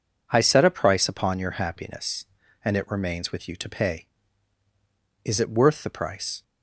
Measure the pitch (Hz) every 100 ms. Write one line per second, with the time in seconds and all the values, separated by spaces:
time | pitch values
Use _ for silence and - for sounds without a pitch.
0 | _ _ _ 117 - 135 175 - 101 95
1 | - 98 95 92 92 - 87 - - -
2 | - - - _ _ _ 110 101 - 101
3 | 92 87 87 87 - 85 - - 101 82
4 | _ _ _ _ _ _ _ _ _ _
5 | _ _ - 107 110 110 139 - - -
6 | 85 101 - - _ _